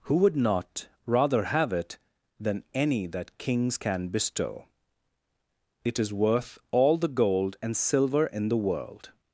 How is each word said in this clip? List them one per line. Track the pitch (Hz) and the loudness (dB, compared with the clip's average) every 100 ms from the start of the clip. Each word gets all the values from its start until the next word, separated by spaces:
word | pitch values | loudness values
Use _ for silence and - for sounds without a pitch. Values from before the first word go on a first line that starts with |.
Who | - 156 | 0 2
would | 196 | 4
not | 151 117 92 - - - _ | 4 2 0 -2 -14 -14 _
rather | - 120 143 123 | 0 2 4 2
have | 98 143 147 | 0 0 0
it | 90 - - _ _ _ _ | -2 -4 -14 _ _ _ _
than | 107 101 - | -4 -4 -6
any | 131 147 120 90 | -2 0 0 -4
that | 90 87 _ | -8 -10 _
kings | - 123 123 - | -2 0 0 -2
can | 107 92 90 | -2 -2 -2
bestow? | 107 - - 67 - - _ _ _ _ _ _ _ _ _ _ _ | -2 -4 -4 -6 -6 -18 _ _ _ _ _ _ _ _ _ _ _
It | 120 117 | -4 -2
is | 107 | -2
worth | 101 107 117 123 - _ | 2 2 2 -2 -20 _
all | 123 135 165 | 2 4 2
the | 160 | 0
gold | 127 107 95 95 - | 2 2 2 0 -4
and | 117 113 | -6 -4
silver | - 139 135 143 156 | 0 2 2 0 -2
in | 107 107 | -2 0
the | 117 | 0
world. | 98 80 62 - - _ _ | 0 -2 -6 -14 -20 _ _